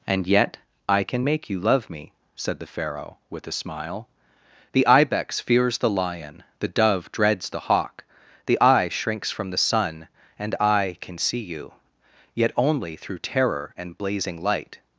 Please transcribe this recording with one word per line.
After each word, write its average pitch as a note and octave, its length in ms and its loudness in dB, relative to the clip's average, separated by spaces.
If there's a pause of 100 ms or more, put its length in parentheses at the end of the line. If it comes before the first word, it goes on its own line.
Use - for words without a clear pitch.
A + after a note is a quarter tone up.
"And G2 200 0
yet G2 300 2 (320)
I G2+ 140 4
can B2 200 -2
make D3+ 280 -4
you F#2 100 -2
love A#2 300 2
me," D2+ 240 -12 (220)
said E2+ 220 -4
the E2 80 -10
Pharaoh, D#2 520 -8 (100)
with E2 180 -10
a D#2+ 60 -8
smile. E2 560 -8 (640)
"The C3 140 2
ibex B2 540 4
fears B2 380 2
the A#2 120 2
lion, F2 540 -4 (160)
the G#2 80 -2
dove G2+ 440 2
dreads G#2+ 380 2
the E2+ 100 -6
hawk, - 440 0 (420)
the A#2 140 2
eye A#2+ 280 6
shrinks - 420 -4
from F#2+ 200 -6
the F2+ 80 -4
sun, E2 500 -2 (300)
and G#2 220 -4
I G2+ 400 2
can F2 180 -10
see - 220 -2
you E2 340 -10 (600)
yet A#2 220 2
only A#2+ 400 2
through F2+ 220 -8
terror E2+ 580 -2
and F2 220 -10
blazing F#2+ 440 -4
light. F#2+ 380 -2 (180)